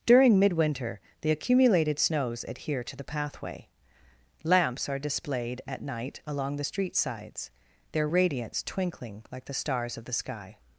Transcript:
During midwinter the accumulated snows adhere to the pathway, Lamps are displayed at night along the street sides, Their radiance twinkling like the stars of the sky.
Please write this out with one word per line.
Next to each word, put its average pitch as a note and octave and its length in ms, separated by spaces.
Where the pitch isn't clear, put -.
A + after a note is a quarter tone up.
During A#3+ 340
midwinter D#3 600
the D#3 100
accumulated F3 680
snows B2+ 480
adhere B2+ 360
to - 120
the B2+ 80
pathway, D3 640
Lamps D#3 460
are C#3 80
displayed B2+ 720
at C3+ 160
night B2+ 420
along C#3+ 300
the C#3+ 80
street F#3 340
sides, G#2+ 540
Their D3+ 140
radiance D#3 580
twinkling A#2+ 680
like B2+ 140
the C#3 80
stars A#2+ 440
of A#2 80
the - 80
sky. G#2 440